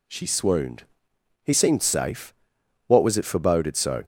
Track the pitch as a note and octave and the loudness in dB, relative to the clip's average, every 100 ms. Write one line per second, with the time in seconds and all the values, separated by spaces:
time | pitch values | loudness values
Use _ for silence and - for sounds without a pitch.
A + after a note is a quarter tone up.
0 | _ - F3+ - G2+ E2+ C2 A#1 _ _ | _ -12 -6 -2 0 0 -2 -10 _ _
1 | _ _ _ _ - C#3+ - D3+ - D2+ | _ _ _ _ -2 0 2 2 0 -2
2 | B1+ - - _ _ _ _ _ _ B2 | -4 -8 -16 _ _ _ _ _ _ 4
3 | G2+ G#2 - F2 E2+ E2+ D#2 - C#2+ B1 | 6 0 -4 0 2 2 0 -4 -4 -4